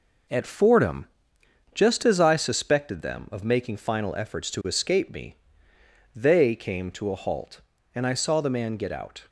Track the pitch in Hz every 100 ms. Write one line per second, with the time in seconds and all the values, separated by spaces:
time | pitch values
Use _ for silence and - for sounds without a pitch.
0 | _ _ _ 123 - - 208 233 104 69
1 | - _ _ _ _ _ _ - 208 -
2 | 247 185 160 160 - 117 - 143 143 87
3 | 69 60 - 101 110 123 - 101 - 110
4 | 101 87 110 85 - - 92 - - 190
5 | - 78 60 - _ _ _ _ _ _
6 | _ 110 131 180 127 113 - 92 90 -
7 | 101 95 - 73 - - _ _ _ 120
8 | 127 127 - 156 147 123 113 107 95 71
9 | 50 - -